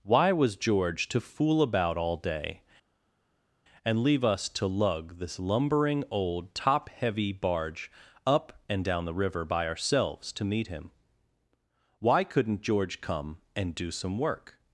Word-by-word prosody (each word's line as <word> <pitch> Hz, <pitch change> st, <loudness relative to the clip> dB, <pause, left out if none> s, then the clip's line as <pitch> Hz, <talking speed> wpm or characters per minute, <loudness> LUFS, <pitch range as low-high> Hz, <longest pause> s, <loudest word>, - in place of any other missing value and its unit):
Why 180 Hz, +3 st, +6 dB
was 135 Hz, -, +3 dB
George 95 Hz, -5 st, +1 dB
to 125 Hz, -, +1 dB
fool 155 Hz, +6 st, +2 dB
about 95 Hz, -, +2 dB
all 85 Hz, 0 st, -1 dB
day, 75 Hz, -1 st, -5 dB, 1.2 s
and 115 Hz, +1 st, +2 dB
leave 145 Hz, -2 st, +4 dB
us 100 Hz, -5 st, +2 dB
to 100 Hz, -, -1 dB
lug 90 Hz, -4 st, -1 dB
this 90 Hz, -1 st, -7 dB
lumbering 145 Hz, +9 st, +2 dB
old 90 Hz, -2 st, -3 dB
top 135 Hz, +8 st, +2 dB
heavy 110 Hz, -4 st, -1 dB
barge 85 Hz, -5 st, -3 dB, 0.4 s
up -, -, +2 dB
and 95 Hz, -3 st, -1 dB
down 85 Hz, -2 st, 0 dB
the 85 Hz, -, -5 dB
river 90 Hz, -2 st, -1 dB
by 85 Hz, +1 st, 0 dB
ourselves 80 Hz, 0 st, 0 dB
to -, -, -4 dB
meet 105 Hz, +2 st, -1 dB
him? -, -, -11 dB, 1.1 s
Why 125 Hz, -, +5 dB
couldn't 125 Hz, -, 0 dB
George 100 Hz, -5 st, 0 dB
come 75 Hz, +5 st, -6 dB
and 90 Hz, -5 st, -3 dB
do 85 Hz, +2 st, -5 dB
some 95 Hz, +4 st, -4 dB
work? -, -, -3 dB
100 Hz, 150 wpm, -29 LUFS, 85-115 Hz, 1.2 s, Why